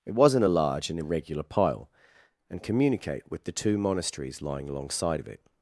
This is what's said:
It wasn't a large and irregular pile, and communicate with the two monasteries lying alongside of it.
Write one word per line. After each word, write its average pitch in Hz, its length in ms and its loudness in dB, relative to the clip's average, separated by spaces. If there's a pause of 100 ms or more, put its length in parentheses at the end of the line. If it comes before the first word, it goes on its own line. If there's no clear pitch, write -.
It 101 100 -6
wasn't 131 300 6
a 92 40 6
large 78 420 2
and 82 100 -4
irregular 76 440 -4
pile, 78 460 0 (600)
and - 140 -10
communicate 110 640 0
with - 140 -8
the 87 80 -8
two 104 260 0
monasteries 90 640 -2
lying 71 280 -6
alongside 69 520 -4
of - 80 -12
it. - 200 -18 (140)